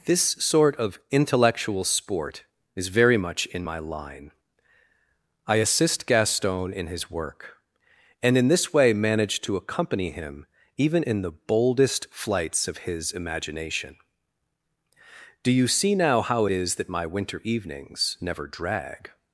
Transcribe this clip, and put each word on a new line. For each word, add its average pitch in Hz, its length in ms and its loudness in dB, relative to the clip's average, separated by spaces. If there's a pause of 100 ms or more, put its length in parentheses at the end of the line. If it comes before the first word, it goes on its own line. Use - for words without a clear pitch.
This - 340 2
sort 151 380 4
of 107 220 -4 (120)
intellectual 117 720 2
sport - 600 -4 (320)
is 92 120 -6
very 117 300 6
much 87 280 -4
in 90 180 -8
my 82 180 -6
line. 73 520 -10 (1120)
I 110 100 2
assist 110 500 2
Gaston 95 680 2
in 92 160 -6
his 87 240 -10
work, - 460 -10 (680)
and 127 140 4
in 127 100 4
this 170 240 2
way 131 220 6
manage 107 480 0
to 98 160 -4
accompany 98 540 -4
him 73 340 -12 (320)
even 156 260 2
in 107 180 0
the 85 120 -4
boldest 123 800 2
flights 90 540 -2
of - 200 -10
his 82 260 -4
imagination. 80 840 -8 (1500)
Do 123 80 4
you 127 160 4
see 202 280 2
now 147 260 4
how 113 300 2
is 90 240 0
that - 140 -6
my 85 180 -2
winter 92 380 -6
evenings 92 760 -6
never 78 300 -6
drag? 85 600 -6 (240)